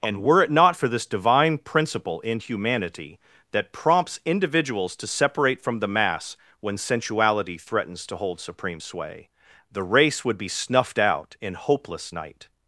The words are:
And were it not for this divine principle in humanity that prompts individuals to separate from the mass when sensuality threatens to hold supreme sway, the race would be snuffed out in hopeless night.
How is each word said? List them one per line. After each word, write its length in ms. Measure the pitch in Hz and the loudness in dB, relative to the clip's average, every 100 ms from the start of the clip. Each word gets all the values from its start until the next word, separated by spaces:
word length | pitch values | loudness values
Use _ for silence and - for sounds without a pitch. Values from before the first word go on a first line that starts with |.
And 200 | 110 98 | -2 0
were 180 | 113 175 | 4 4
it 100 | 160 | 6
not 240 | 151 175 | 6 6
for 120 | 175 127 | 4 -2
this 180 | 117 | -2
divine 520 | - 104 104 131 160 151 | -4 0 4 4 4 0
principle 640 | - 156 156 107 - 82 | -2 0 0 -4 -6 -6
in 180 | 113 113 | -4 -6
humanity 840 | - 107 110 123 90 - 76 101 _ _ _ | -4 -4 -2 -2 -4 -8 -16 -18 _ _ _
that 220 | 104 - | -4 -4
prompts 460 | - 156 180 175 - | -2 2 2 2 -6
individuals 720 | 165 190 180 165 139 107 90 - | -2 0 2 0 0 -2 -4 -6
to 100 | 107 | -8
separate 560 | - 143 - 135 127 | 0 0 2 0 0
from 160 | - 117 | -4 -2
the 80 | 104 | -2
mass 500 | 104 101 82 - - _ _ | 2 2 0 -8 -16 _ _
when 160 | 104 98 | -6 -6
sensuality 800 | - 120 - 110 110 107 92 85 | -2 -4 -2 2 2 2 -4 -10
threatens 480 | - 110 78 87 - | -4 -4 -4 -10 -12
to 100 | 92 | -8
hold 220 | 101 85 | -6 -6
supreme 420 | - 85 95 82 | -12 -8 -8 -8
sway, 500 | - 87 78 82 82 _ _ _ _ | -10 -10 -10 -12 -20 _ _ _ _
the 120 | 101 | -8
race 420 | 92 123 156 - | 2 4 4 2
would 140 | 123 101 | -4 -4
be 100 | 98 | -6
snuffed 500 | - - 127 127 - | -8 2 2 2 2
out 380 | 104 76 - - | 2 2 -4 -12
in 140 | 104 | -10
hopeless 580 | 85 - 143 - 82 - | -6 0 0 0 -12 -10
night. 380 | 85 78 - - _ | -10 -12 -16 -20 _